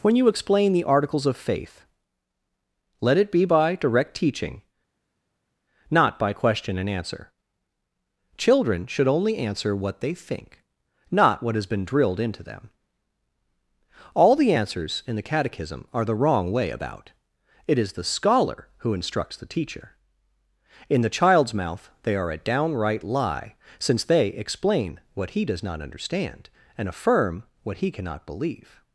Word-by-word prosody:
When 210 +2 +5
you 250 -1 +5
explain 200 -2 +4
the 175 -1 +3
Articles 145 0 +2
of 130 -2 +1
Faith - - -6 1.2
let 125 +4 +4
it 205 +1 +3
be 175 +2 +4
by 165 -1 +4
direct 130 -7 +1
teaching, - - -2 1.3
not - - +4
by 100 - 0
question 110 -4 0
and 95 +2 -3
answer. 90 -4 -7 1.1
Children 235 - +3
should 140 -2 +1
only 190 +11 +2
answer 105 -2 -2
what 100 0 -5
they 140 +7 -3
think, 175 -1 -11 0.5
not - - +5
what 115 -1 -2
has 105 -2 -2
been 100 -2 -3
drilled 130 -4 +1
into 115 -2 -4
them. - - -16 1.4
All 255 - +8
the 290 -8 +4
answers 90 -7 -2
in 115 -4 -5
the 105 - -7
catechism 155 -3 -4
are 115 -2 -1
the 115 - -1
wrong 110 - +2
way 125 0 0
about; - - -10 0.6
it - - +3
is 100 -4 -1
the 90 -2 -4
scholar - - +2
who 110 -3 -2
instructs 90 - -4
the - - -15
teacher; - - -6 0.9
in 140 -4 +4
the 110 - 0
child's 160 -10 +5
mouth 90 -1 -6
they 105 -4 0
are 85 -4 -3
a 80 - -11
downright 115 -4 0
lie, 135 +6 -3 0.2
since - - +1
they - - +4
explain - - -2
what - - -6
he 210 +1 -1
does - - -4
not 85 -7 -7
understand, 75 - -6 0.3
and - - -5
affirm 90 +5 +1 0.2
what - - -5
he 190 - -1
cannot 90 - -10
believe. - - -8
120 Hz, 155 wpm, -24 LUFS, 100-160 Hz, 1.4 s, All